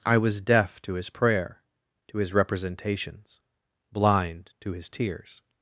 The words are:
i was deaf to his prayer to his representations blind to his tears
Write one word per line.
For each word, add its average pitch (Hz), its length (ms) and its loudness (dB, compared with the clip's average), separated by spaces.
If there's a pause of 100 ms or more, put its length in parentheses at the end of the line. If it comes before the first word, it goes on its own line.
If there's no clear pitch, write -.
i 117 120 4
was 107 240 0
deaf 107 420 2
to 95 120 -8
his 90 160 -6
prayer 107 540 -2 (460)
to 107 100 -8
his 95 140 -4
representations 95 1080 -4 (520)
blind 98 680 0
to 98 120 -8
his 85 160 -12
tears - 540 -8 (200)